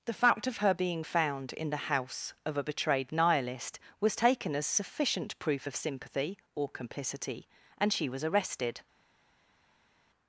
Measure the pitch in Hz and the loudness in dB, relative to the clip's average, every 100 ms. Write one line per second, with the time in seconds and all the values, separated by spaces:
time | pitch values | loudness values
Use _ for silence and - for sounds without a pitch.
0 | - 208 240 220 254 226 208 180 185 165 | -6 4 4 4 -2 2 2 4 0 -2
1 | 160 170 151 139 131 - 151 143 - 143 | 0 2 2 0 -6 -4 -4 -4 0 0
2 | 127 - - - 156 143 143 143 - 135 | 0 -10 -12 -6 -2 -2 -2 -2 2 2
3 | 131 160 170 156 123 127 - - - _ | 2 2 4 4 0 -6 -10 -14 -20 _
4 | 214 - 240 262 175 143 151 - 196 - | 0 4 4 4 0 -2 0 -2 -4 -2
5 | 285 190 131 - - 139 143 - 156 135 | 0 0 -4 -4 -2 0 -4 -4 -6 -6
6 | - 143 147 202 _ - 143 - - - | -6 -4 -4 -6 _ -4 -4 -4 -8 -6
7 | 135 139 - 117 - _ - - 208 - | -6 -6 -6 -8 -10 _ -20 -2 0 2
8 | 147 131 156 196 - - 120 - _ _ | -2 -2 2 2 0 -4 -4 -4 _ _
9 | _ _ _ _ _ _ _ _ _ _ | _ _ _ _ _ _ _ _ _ _
10 | _ _ | _ _